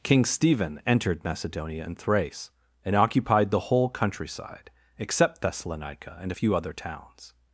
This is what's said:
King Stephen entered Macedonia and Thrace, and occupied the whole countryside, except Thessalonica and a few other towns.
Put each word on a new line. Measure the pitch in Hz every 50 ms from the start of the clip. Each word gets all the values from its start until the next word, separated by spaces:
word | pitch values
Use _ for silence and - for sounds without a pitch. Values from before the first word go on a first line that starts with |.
| _
King | - 139 135 120
Stephen | - - - 156 160 156 113 95 78 76 73 -
entered | - 120 117 - 101 85 80 -
Macedonia | 87 80 - - - - 80 78 80 80 80 80
and | 82 85
Thrace, | - - - 104 101 85 71 - - - - _ _ _ _ _ _ _
and | 95 101
occupied | 101 107 113 - 131 110 - 113 107 104 98
the | 104 95
whole | - - 127 127 127 127
countryside, | - - 110 101 - - 80 - - - - - - - _ - _ _ _ _ _
except | - 110 - - - 170 165 - _
Thessalonica | - 90 - - - 92 82 76 76 71 71 _ - - - 87
and | 92 92
a |
few | 90 - 117 110 98
other | 85 80 85
towns. | 80 - - 87 78 - - - _ - - - _ _ _ _